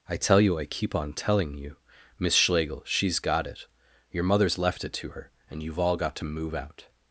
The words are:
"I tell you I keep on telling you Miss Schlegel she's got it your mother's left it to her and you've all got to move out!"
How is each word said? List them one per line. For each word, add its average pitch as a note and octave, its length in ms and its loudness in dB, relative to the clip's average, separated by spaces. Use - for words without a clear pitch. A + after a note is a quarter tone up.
"I F2 100 -2
tell G2 240 6
you F#2+ 160 4
I D2+ 80 -4
keep - 300 -4
on D2+ 180 -2
telling E2+ 440 0
you C#2+ 200 -10
Miss F2 180 0
Schlegel D#2+ 500 2
she's - 340 -2
got D#2 300 0
it - 200 -12
your F2 120 -2
mother's G2 340 4
left F2 260 0
it D#2+ 100 -8
to - 160 -8
her - 220 -12
and D#2 120 -8
you've D#2 160 -6
all F2 180 2
got D#2+ 200 -4
to - 80 -6
move D#2 300 -6
out!" C#2+ 320 -10